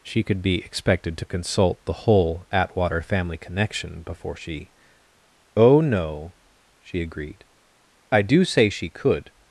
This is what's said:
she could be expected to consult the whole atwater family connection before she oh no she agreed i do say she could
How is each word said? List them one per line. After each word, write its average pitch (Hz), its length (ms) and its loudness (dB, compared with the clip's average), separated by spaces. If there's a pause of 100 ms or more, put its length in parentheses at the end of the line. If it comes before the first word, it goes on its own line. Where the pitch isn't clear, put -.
she - 200 -2
could 98 180 -2
be 90 220 0
expected - 540 -2
to - 80 -8
consult - 600 -2
the 80 80 -4
whole 90 580 2
atwater 87 500 -2
family 87 360 -4
connection 85 680 -6
before 85 320 -10
she - 360 -12 (840)
oh 131 260 8
no 85 520 -2 (460)
she - 220 -6
agreed 78 440 -10 (640)
i 107 100 4
do 139 240 4
say 110 240 4
she 90 200 -6
could - 420 -2 (180)